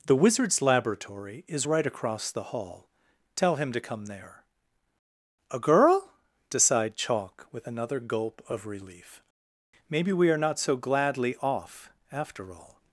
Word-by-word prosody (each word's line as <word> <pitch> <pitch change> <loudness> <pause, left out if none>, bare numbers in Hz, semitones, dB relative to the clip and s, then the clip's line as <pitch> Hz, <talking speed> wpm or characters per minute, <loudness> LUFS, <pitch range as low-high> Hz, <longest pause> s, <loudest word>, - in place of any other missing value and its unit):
The 135 - +7
Wizard's 220 - +4
laboratory 110 - -1
is 145 -4 -3
right 155 0 +1
across 115 -4 -4
the - - -8
hall. - - -10 0.5
Tell 175 -4 +2
him 145 -4 -4
to 120 - -3
come 105 -3 -10
there." 95 -3 -16 1.1
"A - - -5
girl!" 350 - +5 0.4
decide 110 -1 +4
Chalk 95 -3 -4
with 115 - -13
another 120 +3 -5
gulp 110 -2 -5
of 110 -2 -7
relief. 95 -4 -15 0.7
"Maybe 170 +6 0
we 175 -2 +4
are 160 - +3
not 155 -1 -1
so 135 - +1
gladly 130 -1 -1
off, 135 -1 -5 0.2
after 100 -10 -9
all!" 85 -2 -23
125 Hz, 145 wpm, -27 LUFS, 110-155 Hz, 1.1 s, The